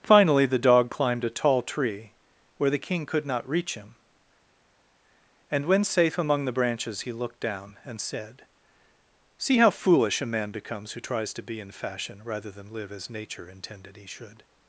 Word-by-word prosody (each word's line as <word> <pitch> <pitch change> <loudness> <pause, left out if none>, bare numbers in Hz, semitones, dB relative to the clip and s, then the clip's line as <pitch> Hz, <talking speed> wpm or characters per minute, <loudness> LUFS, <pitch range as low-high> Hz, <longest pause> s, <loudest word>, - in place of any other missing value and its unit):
Finally 160 -10 +8
the 130 -1 +1
dog 125 -1 +6
climbed 125 -2 -1
a 115 - 0
tall 135 0 +2
tree 115 -5 -4 0.4
where 140 -1 +2
the 145 - 0
King 175 -4 -3
could 155 0 -2
not 130 -3 -3
reach 170 +5 -1
him, 105 +1 -16 1.5
and 145 -1 -1
when 190 +4 +4
safe 180 -4 +2
among 145 -4 +1
the 130 - -2
branches 120 -4 -1
he 125 - -6
looked 120 +1 -7
down 100 -2 -6
and 115 -6 -8
said: 110 +5 -8 0.9
"See 265 -4 +3
how 230 -1 +9
foolish 180 -6 +3
a 120 - -5
man 110 -2 -2
becomes 105 0 -9
who 120 - -10
tries 115 -3 -4
to - - -9
be 115 -2 -8
in 100 -2 -12
fashion 100 +1 -8
rather 110 -2 -7
than 100 +2 -16
live 105 -3 -8
as 100 +2 -10
nature 110 -5 -10
intended 95 +1 -14
he 100 -2 -19
should! - - -14
120 Hz, 185 wpm, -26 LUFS, 105-145 Hz, 1.5 s, how